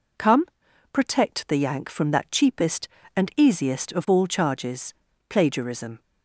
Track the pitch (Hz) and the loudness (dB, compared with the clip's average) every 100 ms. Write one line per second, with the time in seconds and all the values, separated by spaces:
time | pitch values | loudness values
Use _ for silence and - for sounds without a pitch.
0 | _ _ 214 254 359 _ _ _ _ - | _ _ 4 4 2 _ _ _ _ -4
1 | 262 - 226 - - 147 139 135 - - | -2 0 0 -2 -2 -2 0 -4 -8 -2
2 | 151 147 - - 277 - 165 - - _ | 0 0 -2 0 0 2 -2 -2 -12 _
3 | - - 190 - 294 180 135 131 - 180 | -8 -4 -2 4 4 4 -2 -4 -6 -6
4 | 180 185 185 - 156 131 123 127 - _ | 2 2 2 -2 -2 -2 -8 -10 -14 _
5 | _ _ _ 214 156 135 123 120 117 117 | _ _ _ 2 2 0 -6 -8 -12 -14
6 | _ _ | _ _